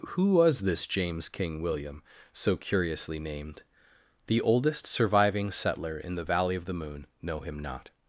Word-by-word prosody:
Who 190 +2 +2
was 165 - +6
this 90 -5 0
James 85 -3 -1
King 80 -5 -5
William, 75 -3 -5 0.3
so - - +3
curiously 80 -4 -1
named? 75 -1 -10 0.6
The 115 +1 +2
oldest 125 +7 +2
surviving 105 -3 +3
settler 80 -3 0
in 90 +2 -8
the 85 - -5
Valley 90 +2 +1
of 90 -1 -8
the 95 - -5
Moon 75 -4 -9 0.2
know 80 -2 -5
him 75 0 -9
not. 65 -3 -10
85 Hz, 165 wpm, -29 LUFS, 75-100 Hz, 0.6 s, was